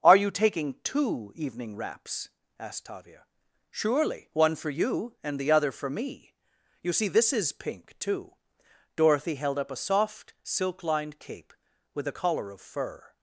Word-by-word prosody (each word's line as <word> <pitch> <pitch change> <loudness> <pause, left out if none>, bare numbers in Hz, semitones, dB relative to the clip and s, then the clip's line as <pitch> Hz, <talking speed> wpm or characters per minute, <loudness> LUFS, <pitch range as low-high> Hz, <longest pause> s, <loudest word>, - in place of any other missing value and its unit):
"Are - - +13
you 200 +1 +4
taking 170 -10 +1
two 235 - -1
evening 120 -8 -6
wraps?" - - -5 0.3
asked - - -8
Tavia. - - -15 0.4
"Surely, 260 +9 0
one 160 0 +5
for 155 0 -4
you 225 - -1
and 145 -1 -3
the 140 +3 +1
other 150 -4 +5
for 140 - -5
me. 235 - -6 0.5
You 175 -1 -1
see 210 -3 +3
this 225 +5 +6
is 200 - +2
pink - - -9
too," 380 -2 -3 0.6
Dorothy 155 0 +5
held 140 0 -1
up 140 - -3
a 135 - -4
soft, 210 +2 0
silk 185 -1 -1
lined 150 -2 -1
cape, - - -13 0.4
with 145 0 -4
a 145 - -1
collar 160 - -1
of 100 - -14
fur. - - -7
160 Hz, 165 wpm, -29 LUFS, 145-210 Hz, 0.6 s, Are